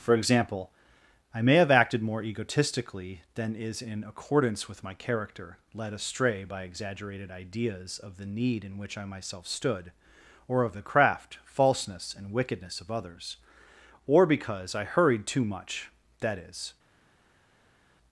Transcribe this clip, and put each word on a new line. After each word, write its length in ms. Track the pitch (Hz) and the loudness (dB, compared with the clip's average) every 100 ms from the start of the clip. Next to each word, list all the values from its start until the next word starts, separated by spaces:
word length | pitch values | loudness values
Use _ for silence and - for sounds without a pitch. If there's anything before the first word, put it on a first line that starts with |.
For 140 | - | 6
example, 560 | 117 107 123 - 98 92 _ _ _ _ _ _ | 4 6 4 4 -4 -8 _ _ _ _ _ _
I 100 | 113 | 2
may 120 | 120 | 6
have 140 | 156 160 | 8 10
acted 320 | 127 117 120 | 8 8 2
more 220 | 110 110 | -2 -4
egotistically 960 | 107 104 104 - 143 - - 98 90 92 _ | -6 -8 -2 0 2 -2 -6 -10 -10 -12 _
than 200 | - 110 | -6 -4
is 280 | 110 110 107 | -4 -6 -8
in 200 | 117 107 | -8 -8
accordance 640 | 104 - - 147 123 104 - | -8 -14 2 4 4 0 -8
with 160 | 98 | -10
my 120 | 92 | -12
character, 640 | 95 - 117 104 - 87 90 _ | -8 -2 -2 -2 -12 -18 -18 _
led 180 | 104 110 | -10 -8
astray 500 | 104 - - 127 101 | -8 -8 0 0 0
by 200 | 95 95 | -8 -10
exaggerated 680 | 92 87 101 98 101 98 98 | -10 -8 -8 -8 -10 -10 -12
ideas 720 | 92 90 110 117 92 92 - | -12 -10 -2 -2 -4 -12 -12
of 180 | 104 92 | -12 -12
the 80 | |
need 400 | 98 104 123 110 | -8 -2 0 0
in 140 | 98 98 | -6 -10
which 180 | 101 - | -10 -10
I 80 | |
myself 400 | 98 95 - 95 | -10 -10 -12 -12
stood, 460 | - - 143 101 87 _ _ - - - - | -10 -2 -2 -2 -6 _ _ -20 -20 -20 -2
or 160 | 127 | 2
of 100 | 120 | 2
the 80 | 104 | -2
craft, 560 | - 147 127 90 - - | -4 4 4 4 -8 -20
falseness, 720 | - - 135 131 - 90 - - | -10 2 4 4 -4 -10 -12 -12
and 160 | 98 | -4
wickedness 480 | 113 127 101 90 - | -2 -2 -6 -8 -14
of 80 | 90 | -6
others, 480 | 113 90 85 - - _ - - - - - - | -8 -8 -14 -14 -14 _ -20 -20 -20 -20 -14 4
or 180 | 156 | 6
because 480 | 175 139 - 98 92 | 6 4 0 -8 -6
I 120 | 107 | -6
hurried 440 | 101 - 170 117 101 | 0 4 4 4 0
too 160 | 139 | -2
much, 460 | 110 92 - - - _ _ _ | 0 -2 -8 -10 -10 _ _ _
that 180 | 113 98 | -4 -4
is,. 340 | 85 87 - - _ _ _ _ _ _ _ _ _ _ _ _ _ | -10 -12 -12 -14 _ _ _ _ _ _ _ _ _ _ _ _ _